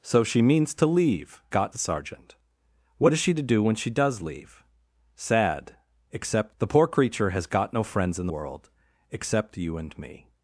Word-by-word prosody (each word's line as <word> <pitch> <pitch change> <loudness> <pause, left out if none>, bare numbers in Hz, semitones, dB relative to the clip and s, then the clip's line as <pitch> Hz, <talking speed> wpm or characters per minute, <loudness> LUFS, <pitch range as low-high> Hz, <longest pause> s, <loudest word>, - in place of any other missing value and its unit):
"So 120 -1 +4
she 115 +2 +2
means 150 +5 +4
to 160 - +3
leave?" 165 - 0
got - - -1
the - - -15
Sergeant. - - -5 0.6
"What - - +6
is 155 - +1
she 180 - +3
to 155 - -2
do 115 -6 +2
when 110 0 +3
she 110 - -4
does 135 -3 0
leave? 80 -1 -12 0.5
Sad, - - 0 0.3
except! 110 -1 -3
The - - -1
poor 150 +2 +6
creature 120 - +1
has 90 -2 -4
got 95 - -1
no 110 - +1
friends 90 -5 -2
in 90 - -4
world, 75 -2 -9 0.4
except 110 -1 -3
you 85 -3 -6
and 80 -2 -12
me." - - -16
110 Hz, 185 wpm, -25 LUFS, 95-140 Hz, 0.6 s, What